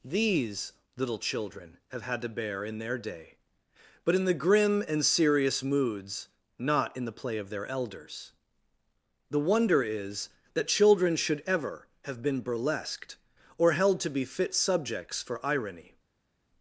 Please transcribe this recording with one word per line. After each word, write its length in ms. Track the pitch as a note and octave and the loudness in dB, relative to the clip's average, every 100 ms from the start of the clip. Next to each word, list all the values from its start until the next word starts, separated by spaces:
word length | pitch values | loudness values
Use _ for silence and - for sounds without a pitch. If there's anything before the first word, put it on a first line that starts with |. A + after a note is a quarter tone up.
These, 680 | B2+ F#3 A3+ F3 A2+ G2+ - _ _ - | -2 0 2 2 0 -6 -10 _ _ -6
little 220 | B2+ G#2+ | -4 -2
children 580 | - B2 G#2 - E2+ D#2+ _ | -4 -4 -6 -10 -16 -20 _
have 100 | B2 | -10
had 200 | G#2+ B2 | -4 -4
to 60 | A#2 | -4
bear 360 | A2+ A2 G2 | -4 -4 -4
in 140 | G#2+ A2 | -4 -6
their 180 | A2+ B2 | -6 -6
day, 380 | G#2 E2+ D#2 _ _ _ _ _ - _ | -6 -10 -14 _ _ _ _ _ -20 _
but 120 | - | 0
in 100 | F#3 | 2
the 80 | F#3 | 2
grim 500 | D#3+ D3+ G#3+ G#3 G#3 G#3 | 0 4 4 6 2 0
and 180 | D#3 | 0
serious 560 | C#3+ - D#3 D3 C3+ - | 0 4 4 4 2 0
moods 640 | C3+ C#3+ B2+ G2+ G2 - - _ _ - | 0 0 0 -2 -8 -14 -14 _ _ -6
not 380 | C3 D3 A#2 C3 | 0 0 0 -4
in 80 | |
the 60 | A#2+ | -8
play 260 | - B2+ A2 | -6 -4 -4
of 120 | G2 | -4
their 180 | G#2 G#2 | -6 -4
elders. 640 | C3 A#2+ F#2+ D2+ - - _ _ _ _ _ _ _ _ _ _ | -4 -6 -8 -14 -16 -16 _ _ _ _ _ _ _ _ _ _
The 100 | D3 | 0
wonder 440 | D3+ A3 A3+ D#3 | 2 4 6 4
is 460 | A2+ G#2+ G2+ G2+ - _ _ | 2 -4 -6 -8 -12 _ _
that 140 | D#3 D3 | -4 -2
children 480 | - G#3 G3 F3 | 6 8 8 6
should 280 | D#3+ - D3 | 0 0 -2
ever 420 | - F#3 A#2+ D#2+ - _ | 0 -2 -2 -8 -16 _
have 180 | - A#2+ | -10 -4
been 180 | C3+ C3+ | -2 -2
burlesqued, 760 | A#2 A#2 C3+ C#3 - - - - _ _ - - | -2 -2 0 -2 -6 -10 -12 -20 _ _ -20 4
or 140 | E3+ | 4
held 260 | D#3 G3+ F#3+ | 6 4 4
to 100 | E3 | 0
be 160 | C3+ | -2
fit 300 | - - F#3 | -4 -2 -2
subjects 680 | - - F3+ A#2+ G2+ E2+ - | 0 2 0 0 -6 -6 -8
for 220 | - A#2+ | -6 -6
irony. 480 | C#3 D3 G#2 E2+ - _ _ _ _ _ _ _ | -2 -2 -2 -10 -20 _ _ _ _ _ _ _